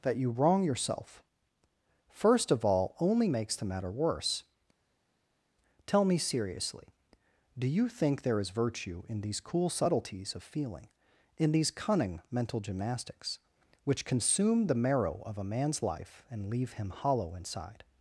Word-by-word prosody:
That 115 Hz, -, +1 dB
you 130 Hz, -2 st, 0 dB
wrong 160 Hz, +11 st, +5 dB
yourself 135 Hz, -, -2 dB, 0.9 s
first 230 Hz, +2 st, +5 dB
of 130 Hz, -8 st, +3 dB
all 95 Hz, -2 st, +3 dB
only 215 Hz, +5 st, +4 dB
makes 110 Hz, -6 st, 0 dB
the 115 Hz, -, -7 dB
matter 95 Hz, -2 st, -5 dB
worse. 155 Hz, -, 0 dB, 1.4 s
Tell 200 Hz, -1 st, +5 dB
me 180 Hz, -3 st, +4 dB
seriously, 110 Hz, -11 st, -2 dB, 0.7 s
do 125 Hz, +1 st, -2 dB
you 215 Hz, -, +2 dB
think 150 Hz, -, 0 dB
there 115 Hz, -5 st, +1 dB
is 95 Hz, -, -3 dB
virtue 115 Hz, -5 st, -3 dB
in 110 Hz, -2 st, -5 dB
these 105 Hz, -1 st, -4 dB
cool 175 Hz, -, 0 dB
subtleties 105 Hz, -, -1 dB
of 90 Hz, -, -13 dB
feeling, 145 Hz, -4 st, -7 dB, 0.5 s
in 155 Hz, -1 st, +3 dB
these 155 Hz, -1 st, +4 dB
cunning 100 Hz, -, 0 dB
mental 120 Hz, -1 st, -2 dB
gymnastics, 105 Hz, +4 st, -5 dB, 0.4 s
which 140 Hz, -2 st, 0 dB
consume 205 Hz, -, +4 dB
the 140 Hz, -, +3 dB
marrow 125 Hz, +1 st, +1 dB
of 110 Hz, -2 st, -9 dB
a 100 Hz, -, -5 dB
man's 135 Hz, +9 st, -1 dB
life -, -, -5 dB
and 105 Hz, -4 st, -7 dB
leave 120 Hz, +1 st, -3 dB
him 110 Hz, -4 st, -7 dB
hollow 110 Hz, -3 st, -1 dB
inside? 90 Hz, 0 st, -10 dB
120 Hz, 150 wpm, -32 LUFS, 105-155 Hz, 1.4 s, wrong